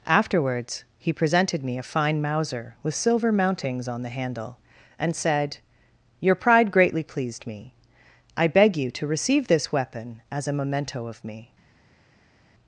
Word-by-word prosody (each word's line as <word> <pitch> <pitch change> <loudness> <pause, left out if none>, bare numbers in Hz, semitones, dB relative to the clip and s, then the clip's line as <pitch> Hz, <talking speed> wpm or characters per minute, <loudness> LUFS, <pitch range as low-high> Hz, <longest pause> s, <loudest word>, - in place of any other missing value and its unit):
Afterwards 135 - +1
he 160 +8 -2
presented 170 0 +1
me 125 -1 -4
a 130 - -7
fine 150 +2 0
Mauser 145 -6 -3
with 155 -1 -3
silver 235 +3 +2
mountings 185 - -1
on 120 -1 -6
the 120 - -7
handle 125 -2 -7 0.4
and 165 +2 -1
said: 145 -3 -1 0.6
"Your 185 +1 +5
pride 230 +1 +5
greatly 180 -5 +4
pleased 125 -6 -7
me. 115 +2 -13 0.6
I 165 +1 +4
beg 195 +1 +6
you 130 -3 -2
to 150 - -6
receive 250 - +1
this 160 -3 +2
weapon 120 -4 -4
as 145 +1 -5
a 145 - -1
memento 140 -3 -4
of 115 0 -12
me." 110 +1 -13
145 Hz, 150 wpm, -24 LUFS, 125-170 Hz, 0.6 s, beg